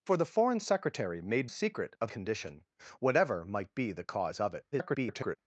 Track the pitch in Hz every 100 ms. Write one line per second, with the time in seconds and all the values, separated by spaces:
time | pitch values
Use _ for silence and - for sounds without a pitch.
0 | - 180 160 214 240 233 - 196 151 -
1 | 98 85 87 120 127 - 214 160 87 -
2 | 113 117 98 110 80 73 _ _ - -
3 | 131 135 170 92 85 101 98 - 120 87
4 | 87 104 87 73 104 82 _ 139 - 135
5 | 120 - 95 -